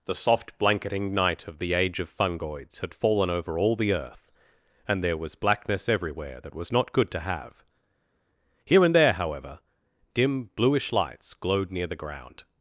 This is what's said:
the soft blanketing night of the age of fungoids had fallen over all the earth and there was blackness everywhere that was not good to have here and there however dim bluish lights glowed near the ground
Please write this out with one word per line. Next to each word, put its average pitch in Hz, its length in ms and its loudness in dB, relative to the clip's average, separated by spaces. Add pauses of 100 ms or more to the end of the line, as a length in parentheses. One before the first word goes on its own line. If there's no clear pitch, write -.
the 92 100 -4
soft - 420 0
blanketing 101 560 0
night 92 340 0
of 78 120 -14
the 87 140 -2
age 90 260 0
of 87 160 -8
fungoids 80 640 -4
had - 140 -8
fallen 101 360 2
over 85 300 -2
all 110 160 2
the 104 180 0
earth - 380 -6 (560)
and 95 160 0
there 85 140 0
was 80 180 -8
blackness 101 520 0
everywhere 76 540 -4
that - 140 -14
was 82 160 -8
not 123 220 0
good - 180 2
to 87 80 -6
have 80 440 -8 (1000)
here 185 220 6
and 170 100 4
there 151 180 8
however 73 460 -6 (540)
dim 131 420 0
bluish 131 380 2
lights 78 400 -2
glowed 95 380 -2
near 90 160 -2
the 80 80 -6
ground 71 480 -12 (180)